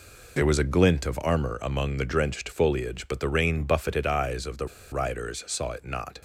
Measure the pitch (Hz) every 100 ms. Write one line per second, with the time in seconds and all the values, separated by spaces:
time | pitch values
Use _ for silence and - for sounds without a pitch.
0 | - - - - 73 73 69 85 92 78
1 | 73 67 80 82 65 57 67 67 69 69
2 | 65 78 73 - - - 80 69 60 -
3 | - 65 71 76 85 80 71 80 - 80
4 | 73 73 65 64 64 65 65 - - 69
5 | 64 60 58 58 - - 64 58 64 64
6 | - -